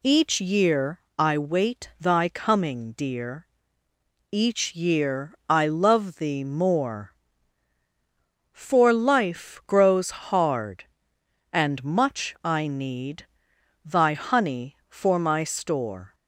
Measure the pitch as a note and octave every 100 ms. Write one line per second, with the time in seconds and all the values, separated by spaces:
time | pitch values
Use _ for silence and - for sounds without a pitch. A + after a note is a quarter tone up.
0 | B3+ D4+ D#4 - F#3 G3+ F3+ D3 C3+ F3
1 | _ - D#3 D3 D3 F3 G#3+ B3 - _
2 | F3+ F3 E3+ - - G#3+ E3 B2 A2+ A2+
3 | C#3+ B2 A#2+ C#3+ _ _ _ _ _ _
4 | _ _ _ G#3 A#3 - - E3+ F3 D#3+
5 | C#3+ C3 D3 - - D#3 D#3 D#3+ G3+ A3+
6 | G3+ - D3+ C#3 C3+ D3 F#3 E3+ B2+ G#2
7 | G2+ _ _ _ _ _ _ _ _ _
8 | _ _ _ _ _ - - C4 A#3+ A#3
9 | A#3+ C4+ F#3+ E3 - - - G3 G3 F#3
10 | F#3 - - F#3+ D#3+ B2 G#2+ F#2 - _
11 | _ _ _ _ _ E3 D3+ C#3 C3+ F#3
12 | C4+ - - - E3+ D#3 D3+ C#3 C3+ B2
13 | C3 D3+ - _ _ _ _ _ D#3 F3
14 | D#3 D3+ - B3 F#3 B2+ B2+ _ _ -
15 | G3 F3 E3 D#3 D#3 - - D3 A#2 F#2
16 | F#2 _